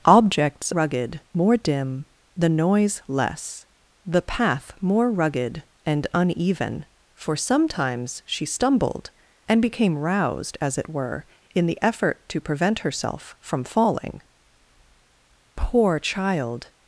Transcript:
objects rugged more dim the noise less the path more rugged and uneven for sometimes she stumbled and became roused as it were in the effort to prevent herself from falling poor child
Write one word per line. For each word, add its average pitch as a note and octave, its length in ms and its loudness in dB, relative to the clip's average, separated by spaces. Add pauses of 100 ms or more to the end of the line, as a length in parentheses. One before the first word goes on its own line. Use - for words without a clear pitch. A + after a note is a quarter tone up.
objects F3+ 680 4
rugged D3 520 -2 (160)
more G3 200 4
dim C3+ 480 -2 (300)
the E3+ 140 2
noise G3 580 2
less - 580 -4 (400)
the F3 160 0
path - 600 -2
more A3 300 2
rugged D3 520 -2 (220)
and D3 280 0
uneven F3 720 0 (280)
for - 220 -4
sometimes C3+ 920 -2
she - 200 -6
stumbled - 680 0 (360)
and A3+ 140 4
became A3 360 2
roused D3 640 -2
as C#3 160 -2
it - 120 -6
were C#3+ 360 -6 (280)
in F3 140 2
the E3 140 -2
effort - 480 -2
to D#3 120 -4
prevent F3 380 -2
herself - 600 -6
from C3+ 240 -4
falling - 580 0 (1300)
poor G3 440 2
child D3 720 -4 (160)